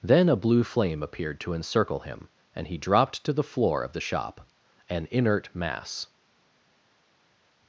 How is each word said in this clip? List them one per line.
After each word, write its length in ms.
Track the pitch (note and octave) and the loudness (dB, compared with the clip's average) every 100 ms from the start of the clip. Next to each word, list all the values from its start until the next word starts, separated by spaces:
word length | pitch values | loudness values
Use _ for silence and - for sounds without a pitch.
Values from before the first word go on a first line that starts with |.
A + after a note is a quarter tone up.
Then 260 | - D3 F3 | 6 6 6
a 60 | |
blue 280 | A2+ A2+ A#2+ | 4 4 4
flame 400 | A2+ - F#2+ D#2 | 2 0 0 -2
appeared 360 | - - D#2+ D2 | -8 -6 -8 -6
to 120 | - | -6
encircle 460 | E2 D#2+ A2+ G#2 C#2 | -6 -2 0 0 -4
him 300 | - A1 - _ _ | -8 -14 -16 _ _
and 120 | - D#2+ | -12 -8
he 100 | E2 | -8
dropped 460 | F2+ G2+ C3 - | 2 4 2 -2
to 100 | - | -4
the 100 | C#3 | -4
floor 400 | C#3 - G#2+ C#2+ | -4 0 2 2
of 100 | B1 | -2
the 80 | E2 | -6
shop, 460 | - E2 G#1+ - - _ _ _ _ | -4 -4 -4 -12 -20 _ _ _ _
an 180 | F2 D#2+ | -6 -2
inert 380 | B2+ A#2 G#2 - | 0 2 0 -2
mass. 540 | F2 E2+ C2 - - - _ _ _ _ _ _ _ _ _ _ _ _ _ _ _ | -6 -6 -6 -10 -12 -14 _ _ _ _ _ _ _ _ _ _ _ _ _ _ _